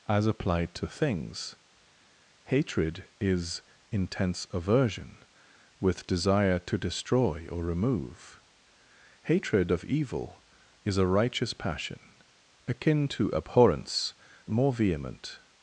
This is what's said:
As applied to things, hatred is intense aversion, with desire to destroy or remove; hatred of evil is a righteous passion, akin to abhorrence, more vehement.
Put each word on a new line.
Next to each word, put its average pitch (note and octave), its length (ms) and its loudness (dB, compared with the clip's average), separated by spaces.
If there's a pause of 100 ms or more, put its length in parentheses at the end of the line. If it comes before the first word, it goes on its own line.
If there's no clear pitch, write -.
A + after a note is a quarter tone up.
As G#2 180 2
applied F2 500 0
to - 120 -6
things, E2+ 680 -4 (880)
hatred F#2 600 -2 (140)
is F2+ 420 0 (300)
intense F#2 600 -2
aversion, G2 720 0 (560)
with - 280 0
desire F#2+ 520 2
to - 180 -4
destroy F2 760 -2
or E2+ 120 -4
remove; E2+ 800 -2 (840)
hatred A2 460 2
of F2 160 0
evil B2+ 580 -4 (400)
is F#2+ 140 0
a F#2+ 80 4
righteous G#2+ 480 0
passion, - 460 -8 (680)
akin D3 420 2
to - 200 0
abhorrence, - 880 2 (340)
more B2+ 220 2
vehement. D#2 680 -2 (200)